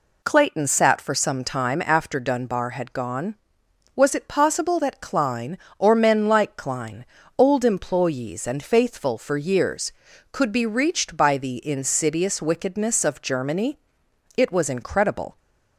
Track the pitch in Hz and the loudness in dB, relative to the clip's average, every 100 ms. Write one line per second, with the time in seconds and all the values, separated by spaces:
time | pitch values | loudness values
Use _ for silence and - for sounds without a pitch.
0 | _ _ - 302 294 - 143 - 151 - | _ _ 2 2 4 0 -2 4 4 4
1 | - 143 - 135 127 139 123 147 - 160 | -2 -4 -2 -4 -4 -4 -2 -2 2 0
2 | - 143 123 123 123 123 120 120 120 - | 0 -6 -4 -4 -4 -4 -4 -6 -8 -6
3 | 123 127 185 214 _ _ _ _ _ - | -6 -6 -6 -10 _ _ _ _ _ 2
4 | 269 302 - 285 302 302 330 339 277 - | 2 2 -6 2 2 2 -2 0 -2 -6
5 | - 175 139 117 120 185 - _ 202 226 | -4 -2 0 -2 -8 -10 -16 _ 4 6
6 | 220 214 208 220 208 - 139 127 113 104 | 4 4 4 2 2 -4 -8 -6 -8 -12
7 | - - - - 269 285 240 190 - 180 | -20 -20 -10 4 4 6 2 0 -2 0
8 | 175 135 113 85 - 135 - 233 247 - | 0 -2 -10 -8 -6 -6 2 2 2 -2
9 | 139 113 - 143 151 190 113 64 - - | -4 -4 -4 -4 0 2 0 -2 -10 -12
10 | _ - _ - 262 226 233 220 302 - | _ -20 _ -2 0 0 -2 0 -2 -2
11 | - 160 147 139 135 123 - 139 135 - | -6 2 2 2 -4 -8 -6 -4 -2 0
12 | 156 160 190 - 156 165 190 185 220 240 | 0 0 -2 -2 -2 -2 -4 -4 -2 0
13 | 156 - - 131 135 170 247 294 _ _ | -2 -4 -4 -2 -2 -2 -2 -6 _ _
14 | _ _ _ - 254 180 151 123 - 196 | _ _ _ 0 2 2 0 -4 -2 0
15 | 202 - - _ _ _ _ | 0 -2 -12 _ _ _ _